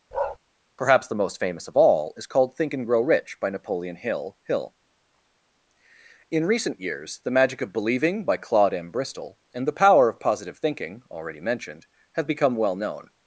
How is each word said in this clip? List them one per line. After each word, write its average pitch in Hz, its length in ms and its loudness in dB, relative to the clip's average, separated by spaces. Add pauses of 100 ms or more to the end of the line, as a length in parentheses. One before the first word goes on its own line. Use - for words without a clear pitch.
(760)
Perhaps 127 300 4
the - 80 -6
most 98 240 -2
famous 90 300 -6
of - 80 -4
all 101 400 4
is - 100 -12
called 131 300 2
Think 151 180 -2
and 131 140 -4
Grow 117 140 4
Rich - 380 0
by 98 120 -2
Napoleon 90 440 -6
Hill 90 420 -6 (100)
Hill. 98 260 -4 (1600)
In 160 160 0
recent 196 340 -2
years, 78 420 -8
The 127 80 -4
Magic 131 300 2
of 110 100 -6
Believing 127 540 0
by 92 120 2
Claude 101 360 4
M. 87 160 -6
Bristol 90 480 -8 (160)
and 127 140 -4
The 147 60 -2
Power 160 360 6
of 104 100 -6
Positive 101 380 -2
Thinking, 95 540 -6
already 80 300 -10
mentioned, 82 440 -6 (280)
have 156 120 -4
become 143 300 0
well 107 200 0
known. 92 360 -8 (160)